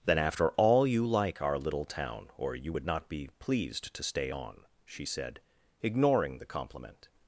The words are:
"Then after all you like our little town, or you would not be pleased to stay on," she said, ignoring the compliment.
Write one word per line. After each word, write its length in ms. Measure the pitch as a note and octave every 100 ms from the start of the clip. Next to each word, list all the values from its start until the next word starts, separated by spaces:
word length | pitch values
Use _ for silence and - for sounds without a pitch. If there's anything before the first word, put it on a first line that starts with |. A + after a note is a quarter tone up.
"Then 140 | - D#2+
after 320 | D#2 - E2
all 340 | - G#2+ B2 C3+
you 180 | A#2
like 380 | A#2 A2 G2 -
our 160 | C#2+ C#2+
little 260 | D2 D2
town, 440 | D2+ - C2 A1 -
or 200 | - C2+
you 180 | B1+ C#2+
would 160 | D2+
not 240 | D2 D#2+ -
be 220 | D#2 C#2 _
pleased 540 | - C3 C#2+ - -
to 100 | -
stay 260 | - - C2
on," 360 | C#2 A#1 G1+ - _
she 220 | - - C#2+
said, 340 | - B1 - _ _ _ _
ignoring 580 | A2+ A#2 C#3+ B2+ D2 B1+
the 100 | -
compliment. 600 | C#2+ B1 C2+ A1+ - - _